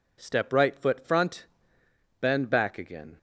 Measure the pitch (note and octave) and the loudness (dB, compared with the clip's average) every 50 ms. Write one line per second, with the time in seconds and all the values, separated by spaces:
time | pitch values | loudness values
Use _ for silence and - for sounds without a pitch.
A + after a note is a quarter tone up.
0 | _ _ _ _ - - - A#2+ G#2+ - - C3+ C#3 C3+ - - - C#3 B2+ - | _ _ _ _ -12 -4 -2 -2 -2 2 2 4 4 2 0 0 0 0 0 0
1 | - - E3 E3+ F3+ F3 - - - _ _ _ _ _ _ _ _ _ _ _ | -2 0 0 2 2 0 -4 -12 -20 _ _ _ _ _ _ _ _ _ _ _
2 | _ _ _ _ - B2+ C#3 C#3 C3+ A2 - A#2+ G#2+ G2+ - - F2+ - F#2 D#2+ | _ _ _ _ -2 0 0 0 0 0 0 0 0 0 -4 -10 -14 -12 -14 -16
3 | D2+ D#2 D#2+ - | -16 -18 -20 -20